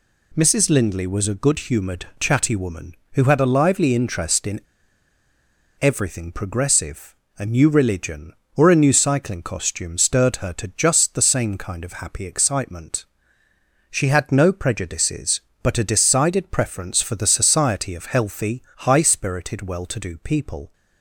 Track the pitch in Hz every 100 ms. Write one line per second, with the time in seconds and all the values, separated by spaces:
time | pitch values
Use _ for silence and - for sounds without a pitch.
0 | _ _ _ - 160 226 - 147 113 92
1 | 92 104 101 101 143 151 - 117 92 87
2 | - - - 143 - 104 92 82 85 -
3 | _ - 131 139 131 131 165 196 151 120
4 | 120 - 82 - 104 104 _ _ _ _
5 | _ _ _ _ _ _ _ _ 143 -
6 | 95 - 82 - 101 110 139 - 78 71
7 | - _ _ - 104 120 151 151 123 95
8 | - 76 76 _ _ - 165 170 143 123
9 | 143 143 - 87 - 92 - - 85 85
10 | - 127 127 - 95 - 95 - 160 -
11 | - - - 131 113 95 - 87 87 -
12 | 85 - 92 - - 139 - 87 80 -
13 | - _ _ _ _ _ _ _ _ -
14 | 135 147 - 135 170 190 135 110 90 -
15 | - - - - _ _ 127 120 104 110
16 | - 131 156 190 - - 113 - 90 -
17 | - 107 107 - - 156 139 98 - 85
18 | - 131 107 - 107 123 _ _ - 139
19 | 160 - 98 90 - 104 95 87 90 -
20 | 95 82 - 151 - 78 71 _ _ _